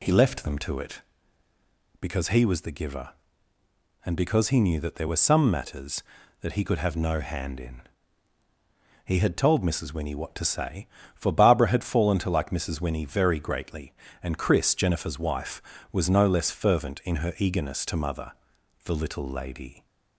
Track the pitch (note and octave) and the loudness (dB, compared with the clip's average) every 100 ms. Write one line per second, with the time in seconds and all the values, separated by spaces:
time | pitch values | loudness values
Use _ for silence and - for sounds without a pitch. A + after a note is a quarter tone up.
0 | - F#2 C3 - D2+ C#2+ - C2+ - - | 4 6 4 2 -4 -4 -4 -6 -6 -12
1 | _ _ _ _ _ _ _ _ _ _ | _ _ _ _ _ _ _ _ _ _
2 | F2 F#2 D#2+ A2+ A#2 E2+ E2+ C#2+ D2+ C#2 | -4 -2 2 4 4 0 -4 -8 -8 -8
3 | B1 _ _ _ _ _ _ _ _ _ | -12 _ _ _ _ _ _ _ _ _
4 | - E2+ F2+ G#2+ A2 C3 G2 D#2+ D#2+ - | -4 -2 2 2 4 4 4 2 -2 -4
5 | D#2+ E2 - D#3 C#3 D#2 - C#2 C#2 - | -2 0 2 4 4 2 -4 -12 -10 -12
6 | - - - _ E2+ G#2 F#2 E2+ E2+ D#2+ | -12 -20 -20 _ -6 -4 -2 0 0 0
7 | D#2+ D#2+ C#2 C#2+ C2+ C2 B1 B1 - _ | -2 -2 -4 -6 -6 -8 -12 -16 -20 _
8 | _ _ _ _ _ _ _ _ _ _ | _ _ _ _ _ _ _ _ _ _
9 | - F#2 G2 - C3+ D#3 F2+ - D2+ D#2 | -2 2 2 2 2 4 2 -2 -6 -6
10 | D2 C#2+ D#2+ - E2 - C2 F2+ - - | -6 -6 -8 -4 -4 -4 -6 -10 -16 -20
11 | - _ G#2 E2 G#2+ A#2+ G#2+ G2 - A#2+ | -20 _ -2 6 6 8 4 2 0 2
12 | G#2 F#2+ - E2 - F2 - D2+ E2+ D#2+ | 2 2 2 -2 0 -4 -4 -2 -2 -2
13 | D2 G#2 F#2 D#2+ D2 C2+ - D2+ C#2 _ | -2 0 2 0 -2 -6 -6 -12 -14 _
14 | - - F2 E2 - C3+ - - F#2 E2+ | -20 -10 -6 -4 2 4 4 0 2 2
15 | D#2+ C#2+ E2 C2 - - - - - G2 | -2 -4 -4 -4 -6 -14 -18 -20 -6 -2
16 | E2+ F#2+ G2+ F2+ - - G#2+ E2+ C#2+ C#2+ | 4 4 6 4 0 0 2 2 -2 -8
17 | - D#2 E2 - G2 F2+ C#2+ C2+ - E2 | -2 -2 -2 0 0 0 -4 -6 -4 -2
18 | D2 - - - _ _ _ _ - D#2+ | -2 -6 -10 -16 _ _ _ _ -4 -2
19 | D#2 - C#2 C2 C2+ C2 C2 - _ _ | -2 -4 -6 -6 -8 -10 -14 -16 _ _
20 | _ | _